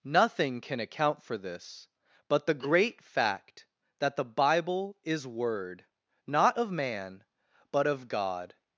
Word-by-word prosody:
Nothing 140 - +3
can 130 +1 -5
account 150 +7 0
for - - -6
this, 90 -3 -12 0.4
but 145 0 +2
the 165 - +4
great 170 - +3
fact, - - -2 0.3
that 140 -1 0
the 145 - -1
Bible 170 - +2
is 160 -4 -3
word, 110 -7 -4 0.4
not 150 - +5
of 235 -3 0
man, 100 - -5 0.5
but 140 0 +3
of 140 -4 -1
God. 95 -5 -4
140 Hz, 135 wpm, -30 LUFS, 110-160 Hz, 0.5 s, not